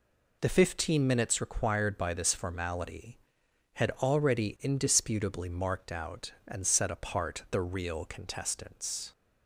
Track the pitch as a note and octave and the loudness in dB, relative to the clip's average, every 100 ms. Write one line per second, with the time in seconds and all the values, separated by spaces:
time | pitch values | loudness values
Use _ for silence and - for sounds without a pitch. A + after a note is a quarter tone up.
0 | _ _ _ _ B2+ - F#3 - - D#3 | _ _ _ _ 2 6 6 4 2 4
1 | C3 B2 A2+ - - - A2+ G#2+ G#2 G#2 | 4 4 2 0 -2 0 2 2 2 0
2 | F2+ E2+ - - F#2 E2+ F2 F2 E2 E2+ | -2 0 0 0 -4 -4 -4 -4 -6 -10
3 | - - _ _ _ _ _ - A2+ - | -16 -20 _ _ _ _ _ -2 -2 2
4 | C3 D3 D3 A#2 G#2 - C3 C#3 C#3 - | 2 4 4 2 0 -2 -2 0 4 2
5 | - G#2+ G#2 F2 F2+ F2 F#2 F#2 - E2+ | 2 -2 -2 -2 -6 -2 -2 -2 -4 -8
6 | D#2+ F#2 - - - G2+ F#2 - F#2+ F2+ | -6 -10 -14 -16 -12 -4 2 2 2 -4
7 | - G2 D#2+ - - G#2+ F2+ F#2+ F2 D#2+ | -4 -2 -2 -6 -4 -2 -2 -4 -4 -6
8 | - - F#2 - - - - - - - | -8 -10 -10 -8 -6 -6 -10 -10 -8 -8
9 | - _ _ _ | -10 _ _ _